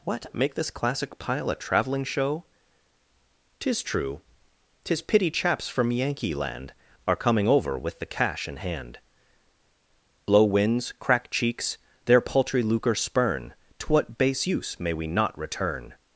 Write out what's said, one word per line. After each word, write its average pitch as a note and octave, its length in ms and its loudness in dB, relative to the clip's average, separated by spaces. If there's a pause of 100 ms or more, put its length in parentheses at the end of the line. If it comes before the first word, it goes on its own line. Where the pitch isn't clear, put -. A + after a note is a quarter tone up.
What, - 300 -6
make C#3+ 220 -2
this E3 160 -6
classic - 480 -4
pile C3+ 300 -2
a F2 60 0
travelling C3 480 0
show? C#3+ 420 -2 (1120)
Tis B3+ 240 -2
true; C#2+ 380 -4 (640)
'tis D#3+ 180 -2
pity G3+ 280 2
chaps - 400 -2
from A#2+ 220 0
Yankee B2 420 -2
land C2+ 400 -6 (340)
Are F#2 80 4
coming A2 320 2
over F2 300 2
with D2 220 -4
the - 60 -8
cash G#2 420 -4
in C#2+ 100 -10
hand. B2 420 -6 (1300)
Blow G#2 180 8
winds, G#2+ 560 2
crack - 300 0
cheeks, - 480 -2 (280)
their A#2+ 160 8
paltry C3 420 0
lucre A2+ 320 2
spurn, E2 600 -2 (240)
To - 80 -8
what D3 300 2
base C3 320 0
use - 320 -4
may E2+ 140 -2
we D#2+ 140 -2
not F#2 300 0
return. D2+ 580 -6 (200)